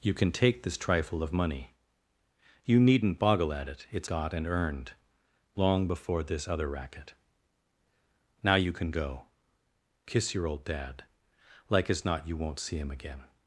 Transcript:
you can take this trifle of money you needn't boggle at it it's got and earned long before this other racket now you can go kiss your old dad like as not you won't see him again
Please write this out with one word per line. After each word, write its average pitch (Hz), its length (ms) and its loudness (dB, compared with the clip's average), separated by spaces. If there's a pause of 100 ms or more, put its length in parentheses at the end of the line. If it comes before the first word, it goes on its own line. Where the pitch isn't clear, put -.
you 101 120 0
can 92 180 4
take 123 320 2
this 90 140 -4
trifle 85 440 0
of 78 100 -4
money 78 440 -2 (880)
you 120 140 6
needn't 123 400 6
boggle 90 340 4
at 71 140 -6
it 71 240 -12
it's - 180 -6
got 80 280 -4
and 80 120 -4
earned 80 460 -4 (640)
long 95 320 2
before 85 360 -4
this 78 240 -6
other 80 200 -2
racket 69 460 -10 (1300)
now 98 120 6
you 92 160 2
can 85 200 -4
go 71 340 -6 (800)
kiss - 280 -2
your 87 120 -2
old 73 180 -6
dad 67 400 -8 (680)
like 95 200 2
as 90 160 -2
not 80 220 -2
you 82 80 -4
won't 78 240 -6
see - 180 -8
him 71 140 -6
again 67 320 -14 (240)